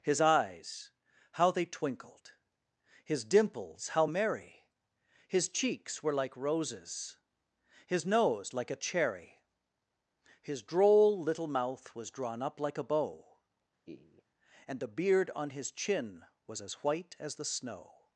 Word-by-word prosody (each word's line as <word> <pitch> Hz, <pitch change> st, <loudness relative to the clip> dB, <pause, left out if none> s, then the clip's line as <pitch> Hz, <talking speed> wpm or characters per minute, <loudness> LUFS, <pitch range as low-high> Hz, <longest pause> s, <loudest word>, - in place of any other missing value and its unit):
His 145 Hz, 0 st, +2 dB
eyes 410 Hz, -, +3 dB, 0.4 s
how 175 Hz, +2 st, +5 dB
they 180 Hz, -1 st, 0 dB
twinkled! 155 Hz, -5 st, -8 dB, 0.7 s
his 150 Hz, -6 st, -2 dB
dimples 210 Hz, -, +2 dB
how 160 Hz, -1 st, +4 dB
merry! 195 Hz, +8 st, -3 dB, 0.6 s
His 185 Hz, -2 st, +2 dB
cheeks 255 Hz, +6 st, -2 dB
were 155 Hz, -1 st, 0 dB
like 130 Hz, -2 st, -2 dB
roses, 145 Hz, -2 st, -4 dB, 0.7 s
his 180 Hz, -2 st, -1 dB
nose 220 Hz, -, +2 dB
like 125 Hz, -2 st, -4 dB
a -, -, -6 dB
cherry; -, -, -2 dB, 1.0 s
His 145 Hz, -5 st, -7 dB
droll 205 Hz, -, +7 dB
little 160 Hz, +1 st, -2 dB
mouth 130 Hz, -2 st, -3 dB
was 115 Hz, -3 st, -9 dB
drawn 120 Hz, -2 st, -6 dB
up 145 Hz, +1 st, -5 dB
like 145 Hz, +1 st, -3 dB
a 150 Hz, -, -3 dB
bow, 150 Hz, +1 st, -3 dB, 1.3 s
And -, -, -8 dB
the -, -, -5 dB
beard 190 Hz, -, +2 dB
on 145 Hz, -1 st, -4 dB
his 135 Hz, -2 st, -6 dB
chin 115 Hz, -, -3 dB, 0.2 s
was 110 Hz, -1 st, -8 dB
as 100 Hz, -2 st, -8 dB
white 160 Hz, +4 st, -2 dB
as 150 Hz, -1 st, -7 dB
the 150 Hz, -1 st, -9 dB
snow. -, -, -6 dB
155 Hz, 135 wpm, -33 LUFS, 135-185 Hz, 1.3 s, droll